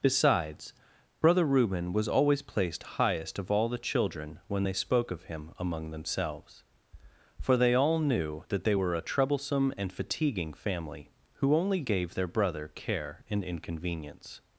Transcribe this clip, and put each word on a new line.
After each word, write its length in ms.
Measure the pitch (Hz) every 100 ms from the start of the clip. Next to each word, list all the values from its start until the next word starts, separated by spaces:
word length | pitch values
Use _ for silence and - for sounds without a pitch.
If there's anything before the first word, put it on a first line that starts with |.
Besides, 720 | 139 - 143 101 78 78 - _ - _ _ _
Brother 260 | 160 175
Reuben 480 | 156 135 110 92 87
was 140 | 101 107
always 340 | 95 147 139
placed 420 | - - 90 - - -
highest 400 | 117 87 78 -
of 140 | 95
all 180 | 104 117
the 80 | 120
children 600 | - 127 101 80 76 82 _
when 160 | 101
they 120 | 98
spoke 360 | 95 - 123 120
of 140 | 87
him 280 | - 80 78 -
among 320 | 92 82 80
themselves. 760 | 78 80 - 82 76 - - _ _ _ - - _ _ -
For 180 | - 127
they 160 | 123
all 260 | 123 147 165
knew 440 | 151 110 78 78 -
that 140 | 98
they 120 | 110
were 220 | 101 92
a 60 | 85
troublesome 720 | - - 135 139 - 139 135 110
and 160 | 95
fatiguing 600 | - 95 - 151 101 80
family, 580 | - 104 90 78 76 73 _ _
who 200 | _ 139
only 240 | 151 196 190
gave 360 | 139 98 90
their 120 | - 92
brother 400 | 113 98 78 76
care 560 | - - 92 76 76 -
and 140 | 104
inconvenience. 960 | 87 85 - 80 87 82 73 71 - - _